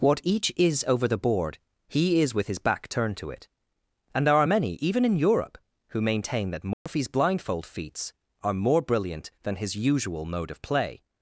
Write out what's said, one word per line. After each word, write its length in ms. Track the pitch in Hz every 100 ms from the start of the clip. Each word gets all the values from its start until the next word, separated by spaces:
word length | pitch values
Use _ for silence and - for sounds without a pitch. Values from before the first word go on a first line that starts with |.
What 180 | 135 143
each 280 | 175 214 -
is 280 | - 175 147 -
over 200 | 123 120
the 120 | 110
board, 400 | 123 104 80 - _ _ _
he 340 | 147 180 165
is 120 | 147
with 140 | 110 101
his 100 | 92
back 320 | 117 98 -
turned 280 | - 113 98
to 120 | 78
it, 180 | 65 - _ _ _ _ _ _
and 100 | 131
there 100 | 143
are 120 | 151 151
many 300 | 208 117 85
even 280 | 165 226
in 140 | 247 185
Europe 400 | 165 208 - - _ _ _
who 120 | 113
maintain 520 | 110 110 - 120 95
that 120 | 82
Morphy's 440 | 95 98 - 156 127
blindfold 580 | 131 165 190 - 87 -
feats 480 | - 76 - - _ _ _
are 120 | 104
more 260 | 95 107 160
brilliant 500 | 143 117 92 78 - _
than 140 | 104 95
his 200 | 104 101
usual 480 | 123 143 98 82
mode 280 | 80 87 80
of 100 | 73
play. 400 | - 143 95 58 _ _